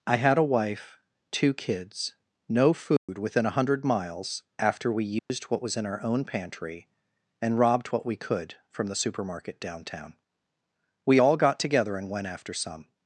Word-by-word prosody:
I 120 - +5
had 135 +4 +5
a - - +7
wife, 110 - -1 0.3
two 140 -1 +3
kids. 90 -5 -5 0.3
No 130 +7 +6
food 140 - -1
within 110 +3 +1
a 110 - -1
hundred 135 +1 +2
miles 95 -10 -2 0.2
after 120 - +1
we 110 -1 -1
used 115 +5 -4
what 115 - -2
was 115 -4 -3
in 110 - -2
our 100 +1 -5
own 120 +4 0
pantry 85 -4 -8 0.5
and 115 0 +1
robbed 120 0 +4
what 120 - -2
we 115 -3 -3
could - - -4 0.2
from 115 - -4
the 100 - -6
supermarket 90 -4 -4
downtown. 85 -1 -10 0.9
"We 130 -1 +8
all 135 +5 +8
got 140 -3 +4
together 115 -10 +2
and 95 0 -8
went 100 -1 -4
after 90 -2 -9
some. 80 -2 -6
115 Hz, 175 wpm, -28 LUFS, 100-130 Hz, 0.9 s, We